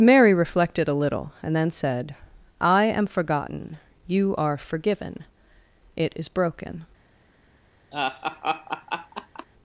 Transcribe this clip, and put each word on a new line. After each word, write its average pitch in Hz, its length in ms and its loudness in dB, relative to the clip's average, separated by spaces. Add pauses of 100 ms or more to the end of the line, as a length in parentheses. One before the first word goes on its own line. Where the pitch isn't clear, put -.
Mary 233 320 8
reflected 170 560 0
a 143 60 0
little, 143 360 -2 (120)
and 160 120 -2
then 160 140 0
said,' 131 460 -4 (460)
I 190 240 4
am 208 200 0
forgotten, 156 720 -4 (300)
you 196 280 2
are 147 220 -2
forgiven, - 680 -6 (720)
it - 200 -2
is 160 120 -8
broken." 165 600 -4 (2750)